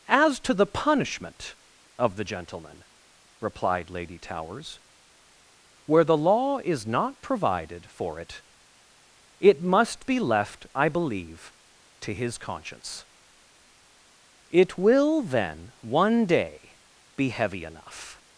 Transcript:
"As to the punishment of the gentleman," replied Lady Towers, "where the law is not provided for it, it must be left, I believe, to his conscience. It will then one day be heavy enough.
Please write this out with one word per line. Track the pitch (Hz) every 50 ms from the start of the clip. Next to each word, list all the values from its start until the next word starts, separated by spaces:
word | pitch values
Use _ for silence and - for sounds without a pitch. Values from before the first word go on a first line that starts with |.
| _
"As | - 220 269 302 320 262 -
to | - - 226
the | 180 202
punishment | - - - - 294 302 262 151 - - - 90 82 - - - - - _ _ _ _ _ _ _ _
of | - 123 113 92
the | 104 104
gentleman," | 92 107 90 87 - - 85 80 76 78 82 - _ _ _ _ _ _ _ _ _ _ _
replied | 113 101 - - - 95 90 90 85 85
Lady | 90 87 87 85 90 82
Towers, | - - 92 82 80 80 95 135 156 - - - _ _ _ _ _ _ _ _ _ _ _ _ _ _ _ _ _ _ _ _ _
"where | - 151 165 165
the | 156 160
law | 151 151 175 208 233 262 277 285 247
is | - 170 165 123 101
not | 110 117 135 208 262 277 _
provided | - - 269 214 170 110 92 87 80 78 85 87 - -
for | - - 101 85 76 80
it, | 87 - - - _ _ _ _ _ _ _ _ _ _ _ _ _ _ _ _ _ _ _ _
it | - 196 185 139
must | 175 180 180 208 233 - - - -
be | - 262 262
left, | - 131 110 104 104 - - - - - _
I | 135 143 160
believe, | 143 175 170 139 107 95 85 80 80 82 - - _ _ _ _ _ _ _ _ _ _
to | - - 101
his | 92 123 120 -
conscience. | - - - 92 78 - - - 57 - - - - - _ _ _ _ _ _ _ _ _ _ _ _ _ _ _ _ _ _ _ _ _ _ _ _ _ _ _ _ _
It | - 175 185 - -
will | - 180 214 247 277 285 302 320 320
then | 247 160 127 117 98 82 76 78 87 113 - _
one | - 113 120 156 190 214 226 233 226
day | 175 170 123 92 80 73 - - - - _ _ _ _ _ _ _ _
be | - 135 127
heavy | 104 - 113 98 95 92 80
enough. | 80 80 80 - - - - - - - - _ _ _